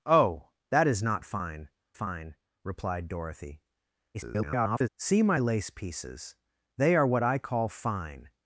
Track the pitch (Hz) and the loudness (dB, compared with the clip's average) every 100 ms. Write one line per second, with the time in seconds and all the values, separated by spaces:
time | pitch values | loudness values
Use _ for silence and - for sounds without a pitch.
0 | - 160 110 78 - _ _ 143 160 107 | 6 6 6 0 -12 _ _ 4 4 2
1 | 113 104 - 104 85 78 76 _ _ - | 2 0 -2 -4 -4 -8 -14 _ _ -8
2 | 101 87 80 - _ _ 95 92 98 90 | -6 -6 -10 -14 _ _ -10 -4 -2 -2
3 | 87 87 80 78 73 76 _ _ _ _ | -4 -6 -6 -8 -14 -14 _ _ _ _
4 | _ 110 117 208 - 135 107 110 123 _ | _ -10 -4 -4 -2 0 0 0 -2 _
5 | - 202 214 165 120 113 - - 95 - | 0 4 4 4 2 0 -4 -8 -10 -8
6 | 64 64 - - _ _ _ - 143 175 | -12 -12 -16 -20 _ _ _ 0 2 4
7 | 135 123 120 135 - 120 110 - 120 101 | 4 4 2 0 -2 -2 -2 -2 -4 -4
8 | 80 67 62 _ | -6 -12 -18 _